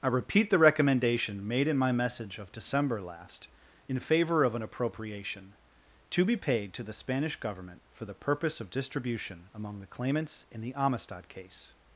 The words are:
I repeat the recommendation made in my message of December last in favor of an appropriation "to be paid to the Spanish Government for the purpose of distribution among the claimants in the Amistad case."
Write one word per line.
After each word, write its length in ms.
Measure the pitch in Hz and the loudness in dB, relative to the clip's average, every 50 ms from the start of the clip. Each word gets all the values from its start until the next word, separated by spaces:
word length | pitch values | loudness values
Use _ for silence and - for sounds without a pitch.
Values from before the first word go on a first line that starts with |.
| - | 2
I 40 | |
repeat 420 | 131 120 127 - - - 202 220 - | 2 2 2 0 4 4 4 4 6
the 80 | - | 6
recommendation 880 | - 160 156 147 - 143 139 135 123 127 117 120 117 - - 101 98 98 | 10 10 10 10 8 4 6 6 4 4 4 2 2 0 -2 -4 -4 -2
made 200 | 107 120 131 143 | 0 0 2 2
in 100 | 151 151 | 2 2
my 140 | 135 131 127 | 2 2 2
message 480 | 123 120 123 117 - - 117 101 92 - | 2 2 0 -2 -2 -6 -10 -10 -10 -12
of 120 | 101 - | -12 -12
December 480 | - 120 - - - 139 147 135 120 104 95 | -12 -10 -6 -2 0 0 0 0 -2 -4 -6
last 460 | 87 85 82 90 - - - - - - - - - - - _ | -8 -10 -12 -14 -14 -14 -16 -16 -18 -20 -20 -20 -20 -20 -20 _
in 120 | - 131 127 | -6 -6 -6
favor 440 | - - 156 165 170 160 170 160 139 | 2 2 4 4 4 4 4 4 4
of 120 | 123 110 | 4 4
an 80 | 117 113 | 0 -6
appropriation 920 | 104 - - 123 113 110 - 110 107 104 101 98 - - 101 95 98 104 _ - _ _ _ _ - - - _ _ | -6 -4 -2 -2 -2 -2 -4 -8 -8 -8 -8 -8 -8 -8 -10 -12 -18 -20 _ -20 _ _ _ _ -20 -20 -20 _ _
"to 160 | - 180 185 | 2 2 4
be 100 | 196 240 | 4 2
paid 380 | 208 - 156 127 110 101 95 - | 0 2 0 2 2 0 -4 -8
to 100 | - 113 | -8 -8
the 100 | 104 110 | -8 -8
Spanish 420 | - - - 127 135 151 156 - | -8 -4 -4 -2 -2 -2 -4 -4
Government 480 | - - 110 98 90 92 90 87 - _ _ | -4 -6 -6 -6 -6 -10 -12 -14 -18 _ _
for 140 | _ - 113 | _ -12 -10
the 100 | 98 98 | -10 -10
purpose 440 | - - - 143 147 - 156 - - | -4 0 0 0 2 0 -2 -2 -4
of 120 | 117 92 | -10 -6
distribution 760 | - 131 131 - - 143 120 123 117 107 - - 95 85 87 95 - | -4 -6 -6 -4 -6 -4 -2 -2 -4 -4 -6 -10 -12 -14 -16 -16 -10
among 260 | 107 107 104 104 101 | -8 -8 -8 -8 -10
the 60 | 98 | -12
claimants 640 | - - - 123 131 143 151 160 151 - - - _ | -12 -8 -4 -2 0 0 0 -2 -4 -8 -12 -14 _
in 120 | - 110 | -12 -10
the 120 | 110 123 131 | -8 -8 -2
Amistad 540 | 139 139 135 127 113 - - 98 90 90 | 0 0 0 0 0 -4 -8 -10 -12 -12
case." 460 | - - 95 92 95 - - - - - _ _ _ - | -14 -14 -16 -14 -14 -14 -12 -12 -14 -16 _ _ _ -20